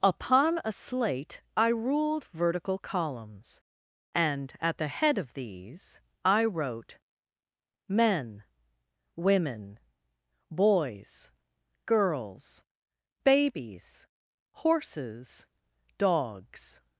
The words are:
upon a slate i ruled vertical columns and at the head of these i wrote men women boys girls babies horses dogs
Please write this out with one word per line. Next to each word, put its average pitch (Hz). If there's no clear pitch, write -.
upon 277
a 220
slate 208
i 226
ruled 294
vertical 170
columns 120
and 143
at 165
the 151
head 294
of 151
these 110
i 202
wrote 143
men 175
women 147
boys 160
girls 156
babies 190
horses 135
dogs 135